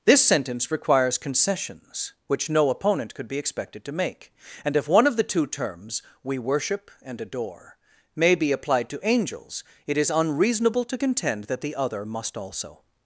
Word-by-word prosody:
This 270 0 +10
sentence 125 - +3
requires 130 -5 +3
concessions, 165 +7 -1
which 140 +3 -1
no 155 -2 +4
opponent 200 +10 0
could 135 - -9
be 135 - -5
expected 145 - -5
to - - -7
make; - - -5 0.3
and 145 0 -1
if 150 -1 +2
one 200 - +7
of 290 - +4
the 225 - +3
two 165 -7 0
terms, 105 -1 -5 0.2
we 135 0 -3
worship 150 - -2
and 125 -3 -10
adore, - - -9 0.4
may 170 +3 +6
be 160 -5 +1
applied 125 -3 0
to 145 - -7
Angels, 220 - -1 0.2
it 145 0 -2
is 150 +1 +3
unreasonable 220 +10 +2
to 255 +2 -5
contend 255 - 0
that 130 +3 -4
the 150 0 -5
other 125 -7 -3
must 115 +1 -6
also. 95 -2 -8
150 Hz, 175 wpm, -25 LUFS, 130-200 Hz, 0.4 s, This